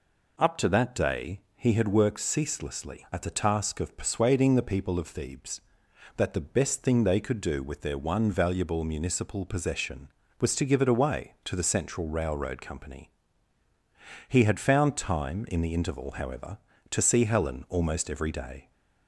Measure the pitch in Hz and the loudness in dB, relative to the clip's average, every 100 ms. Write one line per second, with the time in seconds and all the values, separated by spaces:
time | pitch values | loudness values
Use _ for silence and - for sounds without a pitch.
0 | _ _ _ - 165 - 95 101 120 - | _ _ _ 0 0 2 2 4 2 0
1 | 73 64 65 101 _ _ 120 107 107 107 | 0 0 -6 -12 _ _ 0 2 4 4
2 | 104 104 - - 151 - 69 - 73 64 | 4 2 -4 -2 -4 -6 -8 -10 -12 -14
3 | - 87 98 - 107 98 - - 78 - | -10 -8 -6 -2 0 0 -2 -4 -8 -6
4 | - - 117 135 135 127 120 95 92 87 | -8 2 4 6 6 4 2 -2 0 -4
5 | 78 - 69 65 - - _ _ _ _ | -4 -8 -10 -12 -12 -14 _ _ _ _
6 | - - - 95 73 120 139 - - 120 | -16 -2 0 0 -2 0 0 0 2 4
7 | 101 101 - 113 90 71 67 73 76 71 | 4 2 0 -4 -2 -2 -4 -6 -6 -4
8 | 76 98 110 95 87 92 82 82 80 78 | -2 0 2 2 0 0 -2 -2 -2 -2
9 | 87 - - 101 92 92 85 76 - 65 | -2 -4 -6 -6 -6 -4 -4 -4 -8 -10
10 | 69 _ _ _ 120 - 139 131 131 117 | -16 _ _ _ -2 0 2 4 4 4
11 | 147 82 - _ - 90 - 104 78 - | 2 0 -8 _ -8 -2 0 0 -2 -6
12 | 80 80 80 76 67 65 - 67 71 67 | -4 -2 -2 -2 -4 -8 -10 -14 -12 -16
13 | - _ _ _ _ _ _ _ _ _ | -18 _ _ _ _ _ _ _ _ _
14 | - - - 131 107 92 - 139 147 - | -20 -20 2 4 6 4 4 4 4 2
15 | - 80 69 90 117 85 82 82 85 65 | -2 -2 -2 -6 -2 -2 0 0 -2 -4
16 | 67 - 65 64 - 98 _ _ _ - | -10 -8 -8 -8 -12 -14 _ _ _ 0
17 | - 120 110 113 71 64 - 90 82 78 | 2 4 4 2 0 -4 -4 0 0 0
18 | - 73 80 78 67 67 _ _ _ _ | -4 -4 -4 -4 -10 -14 _ _ _ _